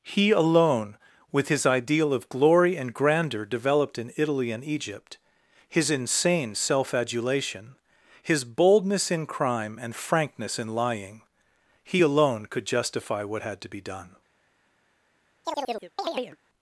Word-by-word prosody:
He 205 +1 +2
alone, 160 - +4 0.3
with 140 -1 0
his 150 -3 +1
ideal 140 +4 +2
of 125 - -4
glory 170 +7 +5
and 125 -7 -7
grandeur 145 -6 +1
developed 135 +6 0
in 120 0 -8
Italy 140 -6 -1
and 110 +3 -8
Egypt, 150 -9 -8 0.5
his 160 -3 +2
insane 145 - +1
self 135 +2 0
adulation, 120 -1 -3 0.5
his 155 -6 +1
boldness 190 - +4
in 160 -4 -2
crime 115 -4 -3
and 115 -1 -9
frankness 135 -11 -2
in 115 -2 -6
lying, 110 -2 -4 0.6
he 180 -2 +2
alone 145 -8 +3
could - - -7
justify 105 - -3
what 105 +1 -7
had - - -9
to - - -13
be - - -13
done. - - -13
135 Hz, 125 wpm, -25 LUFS, 115-155 Hz, 0.6 s, glory